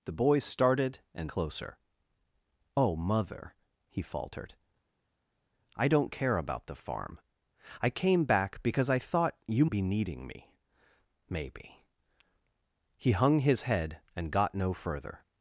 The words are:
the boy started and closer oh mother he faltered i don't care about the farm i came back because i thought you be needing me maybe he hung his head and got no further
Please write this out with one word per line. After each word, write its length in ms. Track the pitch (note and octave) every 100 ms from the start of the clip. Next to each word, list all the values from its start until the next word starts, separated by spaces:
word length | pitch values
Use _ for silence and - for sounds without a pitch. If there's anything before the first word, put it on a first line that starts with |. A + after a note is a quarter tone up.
the 60 | -
boy 280 | D#2+ C3 D3
started 600 | - - B2+ C3 C3 C3 _
and 180 | - D#2+
closer 520 | - D#2 - - - _ _ _ _ _ _ _ _ _ -
oh 200 | B2+ E2
mother 580 | E2+ A2 F#2 - - _ _ _ _
he 140 | -
faltered 540 | D#2+ C#2+ - - - - _ _ _ _ _ _ _ _ _ _ _ -
i 120 | C3
don't 240 | D3 C#3
care 260 | - C3+ G2
about 280 | D2 A#1+ -
the 100 | D#2
farm 440 | - A1 G1+ - _ _ _ _ - -
i 80 | B2
came 340 | - F#3 F3+
back 380 | C3+ G2+ G2 -
because 280 | A#2+ B2 C3
i 80 | C3
thought 400 | - E3+ E3+ _ -
you 200 | A2+ D#3
be 120 | G#2
needing 440 | F#2+ G#2 F#2 C2 B1+
me 300 | - - _ _ _ _ _ _ _ _
maybe 560 | E2+ C2+ - - - _ _ _ _ _ _ _ _ _ _ _ _
he 160 | C3
hung 260 | F#2+ C3 D3+
his 240 | C#3 B2
head 400 | - G2 D#2+ D#2 _
and 160 | - E2
got 240 | G2 G2+
no 180 | G2 F#2
further 520 | F2 F2 D2 - - _ _